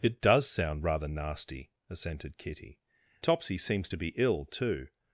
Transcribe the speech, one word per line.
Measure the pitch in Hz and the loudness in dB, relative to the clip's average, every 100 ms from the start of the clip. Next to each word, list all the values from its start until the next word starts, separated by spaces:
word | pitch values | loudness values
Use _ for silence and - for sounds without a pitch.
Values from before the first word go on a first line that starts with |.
'It | 117 117 | 2 4
does | 104 127 135 | 6 6 6
sound | - 82 76 | 2 0 0
rather | 82 78 76 | 0 0 -2
nasty,' | 76 76 73 - 67 - _ _ | -4 -4 -6 -8 -12 -14 _ _
assented | 95 87 76 73 - | -8 -6 -6 -10 -10
Kitty; | - 76 - - _ _ _ _ | -10 -10 -12 -20 _ _ _ _
'Topsy | - 165 - 92 | 0 0 0 -4
seems | - 101 90 | 0 0 0
to | 85 | -4
be | 85 - | -4 0
ill, | 127 85 73 | 2 2 -2
too. | - 123 78 65 _ _ | -4 -2 -2 -6 _ _